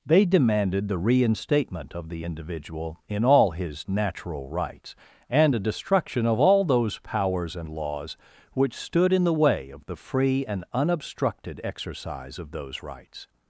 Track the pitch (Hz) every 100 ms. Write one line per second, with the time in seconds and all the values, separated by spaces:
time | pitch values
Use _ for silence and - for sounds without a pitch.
0 | 127 175 196 175 120 107 101 95 101 92
1 | 98 127 117 110 - 147 - 87 73 87
2 | 80 82 85 80 80 82 73 80 82 80
3 | _ 104 120 139 104 80 85 71 - 98
4 | 101 - 90 76 67 85 78 - - -
5 | - _ _ 131 156 120 104 - - 196
6 | - 127 113 110 156 196 180 123 113 -
7 | - 110 98 92 85 87 80 78 76 73
8 | 76 - _ - _ 131 135 - - 170
9 | 180 185 175 156 151 87 67 71 - 85
10 | - 131 135 135 120 98 87 123 160 170
11 | - - 127 - - 76 104 - 85 76
12 | 85 71 65 76 78 78 69 - 76 65
13 | 60 - - _